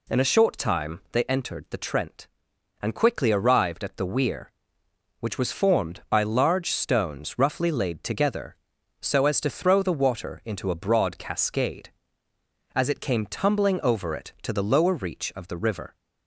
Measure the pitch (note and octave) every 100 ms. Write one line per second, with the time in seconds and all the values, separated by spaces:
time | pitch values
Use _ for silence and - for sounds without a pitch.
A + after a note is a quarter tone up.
0 | - B2 C3+ A3 A3 - B2 E2+ D2+ E2
1 | _ A#2+ A#2+ C3+ - D#2+ - - - C3
2 | E2 - - _ _ _ _ _ G#2+ -
3 | A#3 - A#2+ G#2 A2 B2 F#2 E2 G2 -
4 | F#2 A#2 B2 C#2 - _ _ _ _ _
5 | _ _ A#2 - B2+ - G3 D3+ E2 F#2
6 | - G#2+ G#2+ A2+ D3 F#3 F3 - - A#2
7 | F2 C#2+ D2+ - C#3 - E3+ C#3+ F#2 E2
8 | - G#2 D3 F2 B1 _ _ _ _ _
9 | - C#3 C#3+ D3 C#3+ - F3+ G3 F#3+ D3+
10 | C3+ A#2 C#2+ D#2+ - G#2 F#2+ E2+ G2 A2+
11 | F#2 - - F#2+ G2 C3+ A#2 - - _
12 | _ _ _ _ _ _ _ C3 C3 -
13 | - A#2 G#2 - G3 G#3 G3+ F#3 C3+ A2
14 | F2+ D2+ - _ - G#2+ G2+ C#3 F3 D#3+
15 | F#2 - - - F2 F2 A2 F#2+ - _
16 | _ _